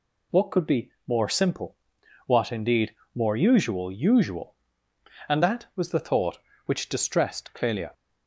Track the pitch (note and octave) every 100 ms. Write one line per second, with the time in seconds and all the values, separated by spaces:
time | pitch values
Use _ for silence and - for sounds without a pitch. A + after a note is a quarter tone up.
0 | _ _ _ E3+ G3+ F#3 D#3 C3 - _
1 | - A#2+ G#2 - F#3+ - F2 _ _ _
2 | _ - - A#2+ - A2+ A2 A#2 G#2+ _
3 | _ A#2+ A2 A2+ G#3 B3 A#2+ F#2 F2+ G2
4 | E3 B3 D3 F2 - _ _ _ _ _
5 | _ - - D3+ F3 A#3+ - - E3+ D#3
6 | - B2 F2 - _ _ - C3+ - C3+
7 | - F3 C3+ - - - A#2+ G#2+ D#2 -
8 | _ _